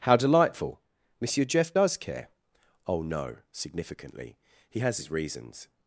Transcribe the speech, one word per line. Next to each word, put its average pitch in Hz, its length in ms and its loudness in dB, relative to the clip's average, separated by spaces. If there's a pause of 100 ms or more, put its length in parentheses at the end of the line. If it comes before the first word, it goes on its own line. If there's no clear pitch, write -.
"How 123 140 8
delightful! 147 640 2 (380)
Monsieur 131 260 0
Jeff 165 300 0
does 190 240 2
care?" 62 320 -10 (580)
"Oh, 85 160 -2
no," 76 360 -4 (120)
significantly. - 880 -10 (320)
"He 113 100 -4
has 120 200 0
his - 160 -10
reasons." 69 580 -8 (180)